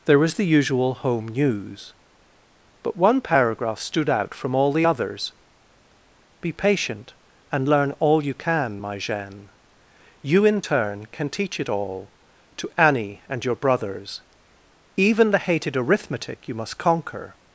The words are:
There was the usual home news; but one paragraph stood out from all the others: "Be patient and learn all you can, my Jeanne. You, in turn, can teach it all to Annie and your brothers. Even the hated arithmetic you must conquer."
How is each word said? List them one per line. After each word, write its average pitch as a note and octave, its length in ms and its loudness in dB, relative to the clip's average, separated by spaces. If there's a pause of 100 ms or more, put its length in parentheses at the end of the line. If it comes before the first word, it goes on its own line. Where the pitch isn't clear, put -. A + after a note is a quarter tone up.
There D3 140 6
was D#3+ 140 2
the G#3+ 120 -2
usual C3 500 2
home A#2+ 320 -2
news; A2 640 -2 (880)
but - 160 -4
one A3+ 240 4
paragraph A#2 580 2
stood D3+ 300 -2
out G#2+ 240 0
from C3 220 -4
all C#3 180 2
the E3 140 2
others: G#2 480 -2 (1080)
"Be E3+ 120 -6
patient C#3+ 600 -2 (380)
and C3+ 160 0
learn C#3+ 320 4
all D#3 240 4
you C#3 100 -4
can, C3 460 -2
my G2+ 200 -6
Jeanne. G2+ 520 -8 (720)
You, F3+ 240 4
in G#3+ 160 2
turn, G#2+ 520 -2
can D3 180 -6
teach - 300 -6
it C#3+ 100 -4
all G2 420 -6 (460)
to - 200 -8
Annie B2 520 2
and B2 160 -6
your B2 100 0
brothers. G#2 680 -2 (760)
Even G#3 340 4
the G3 80 4
hated D3+ 380 -2
arithmetic B2+ 680 -2
you B2+ 80 -8
must A2+ 220 -8
conquer." D#3 580 -2 (180)